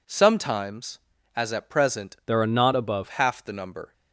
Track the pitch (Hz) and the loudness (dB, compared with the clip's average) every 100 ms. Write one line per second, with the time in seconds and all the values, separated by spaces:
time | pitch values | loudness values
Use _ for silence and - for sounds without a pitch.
0 | _ - 202 226 - 107 101 107 - - | _ 4 4 4 -2 -4 -4 -10 -16 -18
1 | _ _ _ - 113 110 _ 156 139 110 | _ _ _ -8 -4 -6 _ 0 2 0
2 | 98 - - 113 110 117 127 131 113 101 | -10 -14 -2 0 2 4 4 2 -2 -6
3 | 90 - 127 - - 101 92 85 - _ | -6 0 0 0 -12 -10 -10 -12 -16 _
4 | _ | _